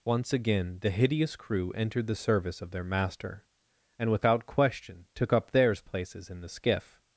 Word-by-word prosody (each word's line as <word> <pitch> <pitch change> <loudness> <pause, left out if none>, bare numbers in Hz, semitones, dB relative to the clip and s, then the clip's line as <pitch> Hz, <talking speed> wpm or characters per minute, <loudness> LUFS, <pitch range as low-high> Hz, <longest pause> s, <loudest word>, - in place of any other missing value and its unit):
Once 120 +3 -1
again 100 -8 0
the 105 - 0
hideous 145 +10 +2
crew 90 -4 -4
entered 110 +1 -2
the 110 - -1
service 95 -4 0
of 85 - -11
their 90 -2 -6
master, 95 +1 -4 0.5
and 115 -1 0
without 115 +2 +3
question 105 -10 0
took 125 - -2
up 120 - +3
theirs 125 -6 +4
places 95 +1 -9
in 90 -1 -12
the 85 - -13
skiff. - - -2
110 Hz, 175 wpm, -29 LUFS, 95-120 Hz, 0.5 s, theirs